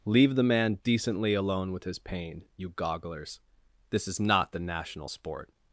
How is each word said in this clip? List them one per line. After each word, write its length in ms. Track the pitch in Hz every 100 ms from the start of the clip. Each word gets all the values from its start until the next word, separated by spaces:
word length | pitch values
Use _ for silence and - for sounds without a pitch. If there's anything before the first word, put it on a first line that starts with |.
Leave 300 | 107 117 135
the 80 | 131
man 360 | 123 117 113 98
decently 520 | 123 117 - 98 107
alone 360 | 101 98 95 95
with 120 | 92
his 160 | 92 87
pain, 440 | - 92 82 80 - -
you 140 | 92
gogglers. 680 | 87 82 82 85 80 76 - _ _ _ _ _
This 160 | 104 -
is 120 | 92
not 320 | 104 98 -
the 80 | 87
national 500 | 87 85 85 - 71
sport." 440 | - 80 71 - _ _